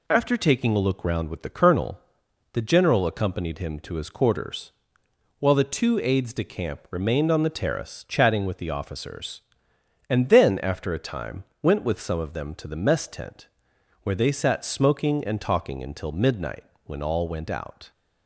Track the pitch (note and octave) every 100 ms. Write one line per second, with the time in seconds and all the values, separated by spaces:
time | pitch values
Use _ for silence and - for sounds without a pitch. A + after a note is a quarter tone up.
0 | _ D3 - A#3+ D#3+ B2+ A#2+ G#2 G2 F#2
1 | F2 E2+ D#2+ D#2+ - - F3 C3+ A#1 -
2 | _ _ _ _ _ A#2+ A2 E3+ F3+ A2
3 | F2 - G#2 F2+ E2+ D#2+ E2+ D2+ - E2
4 | D#2 - B2 G2+ - - - _ _ _
5 | _ _ _ _ C#3+ C#3 C#3 - A#3 A3+
6 | B2+ C3+ B2 A2+ - - E2+ C#2+ _ F2
7 | G2+ C3 D#3+ D#3 D#3 D#3 F2 G1+ - -
8 | - - A#2+ G#2+ G2 F2+ E2 C#2+ D2 -
9 | - G1+ - - _ _ _ _ _ _
10 | _ B2+ B2+ A#3+ D#3+ F#2+ F#2+ F2+ - D#2+
11 | - C2+ A1+ F#2 - _ - G#3 A#2+ G#2+
12 | - E2+ D#2 D#2+ D2 D#2+ D#2 D2+ G#2 D#3
13 | - - A#1 - - _ _ _ _ _
14 | G2+ F#2 B2+ C#3 C#3 G#2+ - - C3+ C#3+
15 | D3 D3 G2+ G#2+ - F2+ - C2+ B1+ -
16 | D#2+ D#2 B2+ A2+ D2 G1+ _ _ - D2
17 | D2+ E2 E2+ D#2+ D#2+ C#2+ G1+ _ - _
18 | _ _